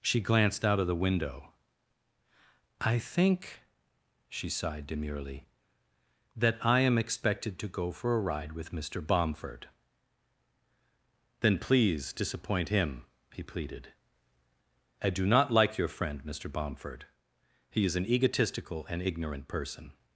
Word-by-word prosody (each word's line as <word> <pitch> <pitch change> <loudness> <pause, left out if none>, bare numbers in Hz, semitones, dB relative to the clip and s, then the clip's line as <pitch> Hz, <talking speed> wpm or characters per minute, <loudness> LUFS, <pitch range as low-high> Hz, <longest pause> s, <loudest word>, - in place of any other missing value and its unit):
She 120 - +3
glanced 105 -1 +3
out 100 -1 +4
of 95 - +1
the 90 - +1
window. 95 -1 -2 1.3
"I 115 +2 +3
think," 180 +9 +1 0.7
she - - -6
sighed 75 -4 -3
demurely, 75 -3 -6 0.9
"that 115 0 +3
I 120 +2 +6
am 130 -2 +5
expected 110 -3 -1
to 105 -3 -7
go 90 -1 -2
for 120 +7 -1
a - - +3
ride 75 -6 -3
with 80 +1 -9
Mister 80 +1 -5
Bomford." 80 -1 -1 1.7
"Then 100 -5 +5
please 100 - +3
disappoint 90 -5 -2
him," 85 -12 0 0.3
he - - -10
pleaded. - - -9 1.1
"I 100 - +3
do 95 +1 -1
not 125 +5 +6
like 110 -2 +5
your - - 0
friend 75 -2 -5
Mister - - -7
Bomford. 75 -3 -7 0.6
He 105 - +1
is 90 -2 0
an 90 +2 -1
egotistical 120 - +1
and 85 +1 -4
ignorant 80 -6 -4
person. - - -7
95 Hz, 130 wpm, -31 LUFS, 80-115 Hz, 1.7 s, I